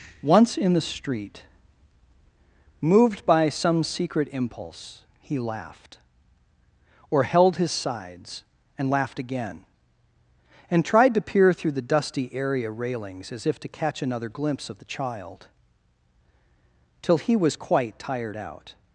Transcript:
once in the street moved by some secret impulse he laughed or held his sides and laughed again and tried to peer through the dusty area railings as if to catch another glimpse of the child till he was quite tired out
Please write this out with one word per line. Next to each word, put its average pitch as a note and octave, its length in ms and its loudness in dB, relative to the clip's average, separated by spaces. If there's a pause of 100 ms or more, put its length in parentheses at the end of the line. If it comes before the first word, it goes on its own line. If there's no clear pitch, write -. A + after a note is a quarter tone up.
(200)
once F#3 360 6
in F#3+ 160 2
the E3+ 80 4
street - 600 -8 (1400)
moved G3+ 440 4
by D#3+ 240 6
some E3 340 2
secret D#3 480 -2
impulse A2+ 720 -8 (180)
he C#3+ 180 -6
laughed A2 600 -10 (1080)
or C#3+ 140 2
held F3 340 4
his F3 140 -2
sides F#2 720 -10 (340)
and C3+ 140 -2
laughed C3+ 300 -2
again A#2+ 460 -8 (1040)
and E3+ 120 4
tried A#3+ 300 6
to G#3+ 80 2
peer F#3+ 320 4
through E3 180 -4
the C3+ 100 -4
dusty C3+ 520 -2
area C3 380 -4
railings A2 600 -8
as B2 160 -6
if D3+ 120 -2
to - 100 -12
catch - 320 -6
another A#2+ 280 -4
glimpse C#3+ 400 -4
of G#2 100 -12
the - 80 -20
child G#2+ 600 -10 (1500)
till F3 160 4
he A#3 180 0
was E3+ 220 2
quite B2 420 -2
tired A#2 380 -8
out F2 400 -14 (180)